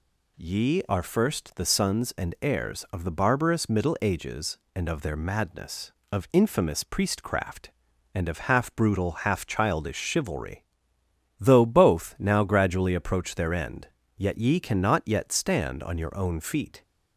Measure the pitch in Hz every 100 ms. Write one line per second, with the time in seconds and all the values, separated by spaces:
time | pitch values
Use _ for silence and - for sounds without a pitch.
0 | _ _ _ - 80 98 123 180 - 95
1 | - - 123 - - - 87 - 101 107
2 | 123 - 87 - 143 98 57 - - 87
3 | 87 80 98 139 160 170 - 107 139 -
4 | 107 90 65 60 76 - _ - 82 78
5 | 78 76 82 104 101 87 - - - _
6 | _ 101 - 175 220 - 82 73 - -
7 | 196 - - - - - - _ _ _
8 | _ 98 85 80 - 123 - - 110 92
9 | 87 - 104 95 - - 110 80 71 -
10 | - 165 117 69 50 - _ _ _ _
11 | _ _ _ _ 101 127 117 135 175 82
12 | - - 98 104 98 101 95 92 92 90
13 | - 92 - - 82 87 64 - - _
14 | _ - 98 - 117 175 - 95 98 156
15 | - 104 - - - 175 71 67 - 85
16 | 80 - 92 82 - 151 104 - _ _
17 | _